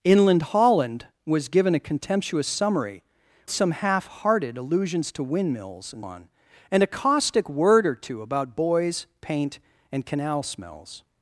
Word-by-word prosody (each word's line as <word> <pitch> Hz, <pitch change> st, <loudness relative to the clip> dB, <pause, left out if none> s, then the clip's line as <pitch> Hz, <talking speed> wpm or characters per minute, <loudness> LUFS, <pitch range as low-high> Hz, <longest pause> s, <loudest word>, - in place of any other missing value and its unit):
Inland 190 Hz, -2 st, +7 dB
Holland 160 Hz, -, +3 dB, 0.2 s
was 155 Hz, -3 st, 0 dB
given 185 Hz, +4 st, +3 dB
a -, -, +1 dB
contemptuous 155 Hz, +1 st, -3 dB
summary, 160 Hz, -, -2 dB, 0.5 s
some 190 Hz, -4 st, +1 dB
half 190 Hz, +2 st, -1 dB
hearted 210 Hz, -, -1 dB
allusions 170 Hz, +4 st, -2 dB
to 145 Hz, -, -7 dB
windmills, 125 Hz, -, -4 dB
and 110 Hz, -3 st, -14 dB
on, 90 Hz, -4 st, -14 dB, 0.4 s
and 195 Hz, +1 st, +5 dB
a -, -, +1 dB
caustic 270 Hz, -, +1 dB
word 190 Hz, +10 st, +5 dB
or 135 Hz, -, 0 dB
two 115 Hz, -1 st, -11 dB
about 135 Hz, +1 st, -4 dB
boys, 170 Hz, +1 st, 0 dB, 0.2 s
paint, 145 Hz, -2 st, -4 dB, 0.3 s
and 135 Hz, -3 st, -5 dB
canal 145 Hz, 0 st, -3 dB
smells. -, -, -12 dB
155 Hz, 145 wpm, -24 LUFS, 135-195 Hz, 0.5 s, Inland